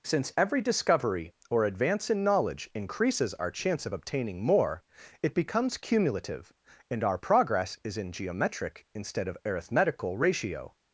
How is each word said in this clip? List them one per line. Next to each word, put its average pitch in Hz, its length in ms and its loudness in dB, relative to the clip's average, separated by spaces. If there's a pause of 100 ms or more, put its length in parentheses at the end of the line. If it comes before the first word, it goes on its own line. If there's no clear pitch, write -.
Since - 320 0
every 208 260 2
discovery 127 720 0 (160)
or 117 120 4
advance 117 460 0
in 202 140 2
knowledge 147 500 0
increases 110 640 0
our 87 160 -4
chance 180 340 -2
of 98 80 -4
obtaining 101 500 -4
more, 113 400 2 (400)
it 143 120 0
becomes 226 420 0
cumulative, 120 800 0 (360)
and 113 140 -2
our 95 140 2
progress 117 680 2
is 107 140 -4
in 92 160 -6
geometric 92 800 -4
instead 101 340 -6
of 90 160 -8
arithmetical 104 720 0
ratio. 104 580 -2 (200)